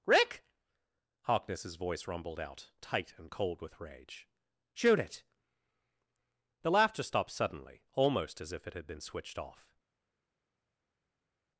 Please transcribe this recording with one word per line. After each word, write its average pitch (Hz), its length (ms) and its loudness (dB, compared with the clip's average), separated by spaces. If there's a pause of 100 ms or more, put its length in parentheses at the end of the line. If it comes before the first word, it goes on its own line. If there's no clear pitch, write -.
"Rick!" 339 380 6 (800)
Harkness' 95 500 0
voice 87 320 -4
rumbled 85 320 -6
out, 71 320 -10 (100)
tight - 360 -4
and 82 140 -16
cold 90 300 -2
with 82 220 -12
rage. 69 480 -16 (420)
"Shoot 226 280 6
it!" - 240 -8 (1400)
The 165 100 2
laughter 208 320 4
stopped - 280 -2
suddenly, 69 500 -4 (100)
almost 135 480 2
as 87 140 -8
if 82 120 -10
it - 80 -8
had 82 120 -8
been 78 160 -10
switched - 360 -10
off. - 360 -12 (1900)